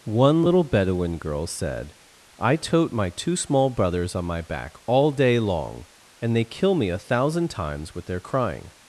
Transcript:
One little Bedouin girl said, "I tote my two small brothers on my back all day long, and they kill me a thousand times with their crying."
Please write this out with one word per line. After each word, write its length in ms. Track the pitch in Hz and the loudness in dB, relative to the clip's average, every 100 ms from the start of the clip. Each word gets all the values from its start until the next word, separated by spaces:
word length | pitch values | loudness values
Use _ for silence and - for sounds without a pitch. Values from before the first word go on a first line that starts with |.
One 380 | - 110 135 160 | -2 4 4 6
little 220 | 170 180 | 4 4
Bedouin 560 | 151 110 92 90 85 85 | 4 2 2 0 -2 -4
girl 260 | 80 73 | -4 -4
said, 480 | 82 - 78 62 71 - - - - - | -4 -6 -6 -6 -10 -16 -20 -20 -20 -4
"I 160 | 107 | 0
tote 360 | 160 - 165 165 | 0 2 0 2
my 200 | 117 92 | 0 -2
two 240 | - - | -4 -4
small 340 | 175 - 139 135 | -4 0 2 2
brothers 480 | 120 92 87 87 95 | 2 0 0 -2 -4
on 80 | |
my 160 | 87 85 | -4 -6
back 380 | 80 76 60 - - | -6 -8 -10 -12 0
all 260 | 123 151 | 2 2
day 260 | 135 131 120 | 4 4 4
long, 460 | 107 85 60 60 - - - - | 2 -2 -4 -10 -16 -20 -20 -6
and 120 | 117 | 0
they 120 | 117 113 | 0 -2
kill 280 | - 190 | 0 0
me 140 | 185 101 | 2 0
a 100 | 90 | -2
thousand 520 | - 123 143 170 170 | -2 0 0 0 -4
times 440 | - 78 73 78 | -4 -6 -6 -10
with 120 | 90 - | -12 -8
their 140 | 90 | -8
crying." 520 | - 135 113 62 85 - | -4 -2 -2 -4 -14 -20